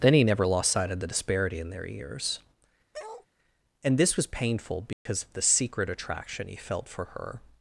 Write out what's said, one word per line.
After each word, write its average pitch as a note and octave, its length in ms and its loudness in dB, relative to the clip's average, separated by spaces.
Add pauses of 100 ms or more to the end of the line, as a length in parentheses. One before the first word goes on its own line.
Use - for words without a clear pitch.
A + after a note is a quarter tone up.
Then C3+ 140 8
he C#3+ 80 10
never G2+ 240 4
lost F#2 240 2
sight F#2 200 0
of F2+ 80 -4
the F2+ 80 -4
disparity F#2+ 520 -2
in E2 100 -8
their F2+ 180 -10
years; G#2 520 -8 (1400)
and C3+ 160 4
this F3 180 4
was - 80 0
painful A#2 560 -4
because - 400 -6
of - 120 -16
the F#2+ 80 -6
secret A2+ 460 2
attraction F2+ 600 -8
he F#2+ 80 -12
felt - 320 -6
for - 180 -8
her. - 380 -12 (180)